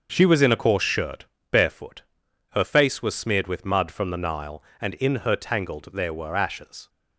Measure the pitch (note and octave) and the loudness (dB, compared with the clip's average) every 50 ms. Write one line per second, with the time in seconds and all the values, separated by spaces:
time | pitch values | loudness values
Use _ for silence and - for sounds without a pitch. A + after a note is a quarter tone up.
0 | _ _ - - F#3 F3+ E3 C#3+ C#3 B2+ A#2 - - A#2 G#2 F#2+ - - - - | _ _ 4 4 6 6 8 6 6 4 4 4 4 2 2 2 0 -2 -2 -4
1 | E2+ C#2+ C2 - - _ _ _ _ _ - A2+ F2+ D#2 - - - - - - | -4 -6 -8 -14 -18 _ _ _ _ _ 4 4 4 4 0 -8 -18 -18 -18 -20
2 | _ _ _ _ _ _ _ _ _ _ _ G2+ F#2 - - D3 D3 C3+ - - | _ _ _ _ _ _ _ _ _ _ _ -2 -2 2 4 4 4 4 0 -4
3 | - G#2+ - - - A2+ G#2 G2 F#2 F2+ F#2 - - F#2+ F#2+ F#2+ F2 D#2+ - - | -6 -6 -6 -4 -4 -2 0 0 0 -2 -6 -6 -4 -2 0 0 0 -2 -4 -6
4 | G2+ F2+ F2 F2+ F2 E2 D#2+ D2+ D2+ D2 D2+ D2+ _ _ _ _ A#2 G2+ G2 - | -6 -4 -4 -4 -4 -4 -6 -6 -8 -10 -14 -16 _ _ _ _ -8 -8 -6 -4
5 | C3 C3+ C#3 A#2 - A#2+ G#2 - - - A#2+ G#2+ F#2 F2 D#2 D2+ - - - F#2+ | -2 -2 -2 -2 -2 -2 -2 -2 -2 -6 -4 -4 -4 -6 -10 -12 -12 -10 -6 -6
6 | F2+ E2+ D#2+ D#2+ D#2+ D#2+ E2+ G2 G2 E2 - - - _ - - - _ _ _ | -6 -4 -6 -8 -8 -6 -2 -2 -2 -4 -6 -14 -18 _ -20 -20 -20 _ _ _
7 | _ _ _ | _ _ _